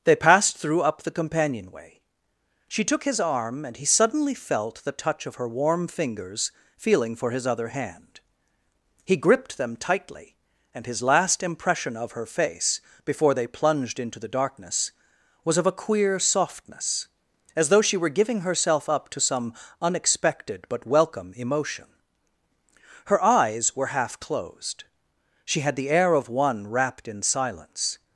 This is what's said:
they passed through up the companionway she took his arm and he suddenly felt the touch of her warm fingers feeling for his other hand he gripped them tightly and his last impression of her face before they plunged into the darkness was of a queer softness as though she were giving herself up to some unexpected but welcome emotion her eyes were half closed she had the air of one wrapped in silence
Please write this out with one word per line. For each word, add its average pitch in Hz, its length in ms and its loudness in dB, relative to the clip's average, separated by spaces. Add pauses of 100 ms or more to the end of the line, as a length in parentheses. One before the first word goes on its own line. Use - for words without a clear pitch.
they 160 120 6
passed 180 420 6
through 160 240 -2
up 151 220 -2
the 160 80 -6
companionway 123 880 -4 (680)
she - 160 -2
took 302 200 0
his 254 160 -2
arm 139 460 -2
and 117 120 -12
he 139 80 -14
suddenly 262 480 4
felt 113 500 -2
the 139 80 -2
touch - 340 -2
of - 100 -10
her 123 120 -4
warm 156 400 0
fingers 107 640 -6 (260)
feeling 123 380 2
for 120 160 -2
his 123 140 -4
other 117 240 -2
hand 113 500 -10 (880)
he 185 120 2
gripped 220 400 2
them 117 180 -6
tightly 175 600 -4 (380)
and 117 120 -12
his 120 180 -6
last 156 400 4
impression 165 540 -4
of 117 160 -8
her 117 120 -8
face - 540 -2 (240)
before 147 300 2
they 123 140 0
plunged 147 520 0
into 117 200 -8
the 107 100 -10
darkness 127 640 -4 (520)
was 160 140 2
of 175 100 2
a 185 40 4
queer 196 460 0
softness - 880 -2 (480)
as 160 140 2
though 202 120 8
she 208 160 0
were 170 120 0
giving 208 320 0
herself 165 460 0
up 147 220 -2
to - 100 -10
some 120 340 -2 (280)
unexpected 165 880 -2
but - 180 -6
welcome 117 480 2
emotion 131 500 -6 (1200)
her 196 160 4
eyes 139 540 2
were 131 120 -2
half 131 320 -4
closed - 680 -8 (600)
she - 140 -2
had 139 160 -2
the 139 140 -4
air 175 260 4
of 131 120 0
one 120 380 0
wrapped 123 420 -2
in 104 140 -10
silence - 760 -4 (160)